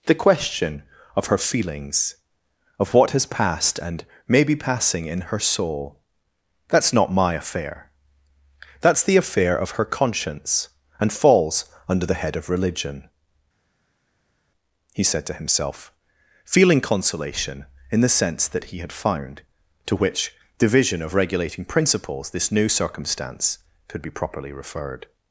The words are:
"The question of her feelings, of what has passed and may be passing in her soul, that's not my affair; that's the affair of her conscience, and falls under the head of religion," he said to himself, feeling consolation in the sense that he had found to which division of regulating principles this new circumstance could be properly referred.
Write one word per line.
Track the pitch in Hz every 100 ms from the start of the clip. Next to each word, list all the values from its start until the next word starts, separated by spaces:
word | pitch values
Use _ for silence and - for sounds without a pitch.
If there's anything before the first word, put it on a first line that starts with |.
| -
"The |
question | 156 196 180 - - 82 73 - _ _
of | - -
her | 98
feelings, | - 123 92 73 71 - - - _ _ _ _ _ -
of | 98
what | 120 131
has | 139 -
passed | - 101 78 - -
and | 85 82 - _ -
may | 123
be | 147
passing | 147 - 123 - 87
in | 80 87
her | 85 104
soul, | - - 87 73 69 _ _ _ _ _ _ _ _
that's | 160 -
not | 120 95
my | 92 90
affair; | 80 - 90 73 76 - _ _ _ _ _ _ _ - -
that's | 170 151
the | -
affair | 190 - - 90
of | 90 92 -
her |
conscience, | 110 - 131 110 - 73 - - - _ _ -
and | 107
falls | - 151 110 78 - - - -
under | 92 87
the | 92
head | 80
of | 78 -
religion," | 90 92 80 71 71 - _ _ _ _ _ _ _ _ _ _ _ _ _ _ _ _ _ _
he | -
said | 95 78 -
to |
himself, | 76 76 - 71 - - _ _ _ _ _
feeling | - 185 185 147
consolation | - 101 - 80 73 - - 69 - - -
in | 113
the | 123
sense | - 95 78 -
that | 90 -
he | 90
had | 85
found | - 110 82 67 71 _ _ _ _ -
to | 98
which | 98 - - _ _ _
division | 113 127 127 87
of | 80
regulating | 95 90 90 82 -
principles | 90 160 160 - - 69 -
this | 90 -
new | 107 107
circumstance | - 85 - 73 - 65 58 - - _ _ -
could | 85
be | 76
properly | - 87 80 69
referred. | 69 - 82 71 64 - _ _